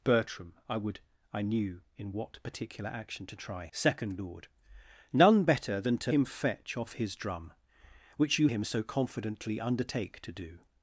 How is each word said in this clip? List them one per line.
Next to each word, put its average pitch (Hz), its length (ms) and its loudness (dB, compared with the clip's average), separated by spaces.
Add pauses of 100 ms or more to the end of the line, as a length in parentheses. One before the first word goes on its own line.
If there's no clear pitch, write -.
BERTRAM. 113 500 2 (140)
I 113 100 -4
would 104 220 -4 (320)
I 104 120 -4
knew 104 380 0 (140)
in 101 160 -8
what 104 300 -8
particular - 480 -8
action 107 380 -10
to - 80 -14
try. 90 360 -8
SECOND 104 480 0
LORD. 87 280 -10 (640)
None 190 320 8
better 127 360 2
than 120 180 2
to - 140 -2
him 139 180 4
fetch - 520 -4
off 117 160 -6
his 107 220 -4
drum, 85 380 -8 (640)
which 147 220 2
you 151 80 6
him 117 180 2
so 110 200 -2
confidently 110 760 -2
undertake 120 600 -2
to - 100 -12
do. 85 280 -12 (220)